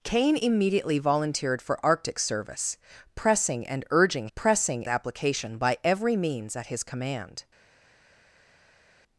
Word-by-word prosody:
Kane 260 +7 +3
immediately 200 - +2
volunteered 145 -2 0
for - - -4
Arctic 165 +2 +2
service, - - -2 0.4
pressing 215 - +2
and 135 0 -6
urging 160 - +4
pressing 215 - +2
application 120 -1 -2
by 125 0 +1
every 215 +6 +2
means 130 - -4
at 120 - -8
his 120 -2 -4
command. 130 +1 -8
145 Hz, 110 wpm, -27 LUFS, 125-200 Hz, 0.4 s, urging